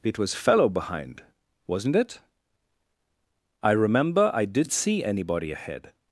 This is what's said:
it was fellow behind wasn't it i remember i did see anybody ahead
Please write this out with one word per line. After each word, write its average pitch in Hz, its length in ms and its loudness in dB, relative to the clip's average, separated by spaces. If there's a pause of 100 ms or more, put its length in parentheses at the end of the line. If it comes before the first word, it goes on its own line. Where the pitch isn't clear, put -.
it 110 160 -2
was 101 160 -2
fellow 143 360 4
behind 80 540 -6 (420)
wasn't 104 300 -2
it 233 240 -2 (1400)
i 107 80 4
remember 139 640 4
i 107 120 0
did 131 260 -2
see 208 320 -2
anybody 85 480 -2
ahead 73 400 -12 (200)